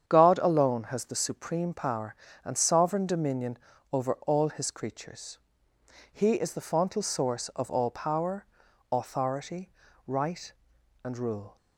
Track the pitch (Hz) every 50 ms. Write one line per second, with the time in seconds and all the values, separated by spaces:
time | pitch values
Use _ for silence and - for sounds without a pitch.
0 | _ _ - 160 160 175 185 - - 175 165 151 139 131 123 117 110 107 135 117
1 | - _ 123 - - - 127 _ - - 170 170 175 175 165 - - 139 117 110
2 | 110 104 - _ - - - - _ - 127 - - - 175 165 175 170 202 196
3 | 190 180 190 165 156 143 131 127 123 123 123 _ _ - - _ _ _ - 135
4 | 120 127 120 - - - 151 147 156 151 - - 135 - _ - - 113 - -
5 | - - - - - - - _ _ _ _ _ _ _ _ _ _ _ - -
6 | - _ _ - 196 214 226 - - 165 - 156 - - - 160 180 190 - 214
7 | 196 - - - 139 127 120 120 - - - - 127 - - 127 123 120 _ -
8 | - 151 151 160 165 180 190 202 - _ _ _ _ _ _ _ _ _ 127 123
9 | 120 - - 143 131 131 131 139 143 - 170 175 190 _ _ _ _ - _ _
10 | _ - 131 135 143 165 180 - - - _ _ _ _ _ _ _ _ _ _
11 | - 127 127 120 123 117 107 101 101 101 - _ _ _ _